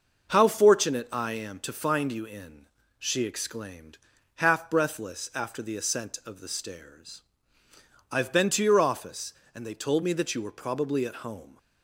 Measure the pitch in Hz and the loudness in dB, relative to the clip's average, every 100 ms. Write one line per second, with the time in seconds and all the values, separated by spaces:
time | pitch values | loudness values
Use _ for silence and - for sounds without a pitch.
0 | _ _ _ 196 220 - 208 196 165 127 | _ _ _ 6 6 8 8 8 4 -2
1 | 117 123 113 110 107 92 - - 151 151 | -4 -4 -4 -4 -8 -8 -10 -4 0 0
2 | 139 113 110 104 87 73 69 _ _ _ | 0 -4 -8 -12 -16 -20 -20 _ _ _
3 | - 127 110 - - 117 101 87 78 - | -4 -2 -2 -4 -8 -10 -12 -14 -20 -20
4 | _ _ _ - 165 160 - 160 151 - | _ _ _ 2 4 4 2 0 0 -4
5 | 101 85 - 135 113 - 110 107 - 123 | -10 -10 -8 -8 -8 -8 -8 -4 -4 -4
6 | 104 - - 95 92 - 107 87 73 73 | -6 -12 -14 -16 -10 -10 -10 -14 -18 -20
7 | - - _ _ _ _ _ - _ _ | -20 -20 _ _ _ _ _ -20 _ _
8 | _ 131 127 170 196 196 214 202 147 120 | _ -4 2 2 2 2 6 6 6 0
9 | 87 - - _ _ 117 113 110 139 151 | -8 -12 -12 _ _ -12 -10 -8 0 0
10 | 175 170 156 - 104 - 123 135 143 143 | 0 -2 -2 -4 -6 -8 -6 -4 -2 -2
11 | 120 - 120 101 76 - _ _ | -2 -6 -12 -12 -16 -20 _ _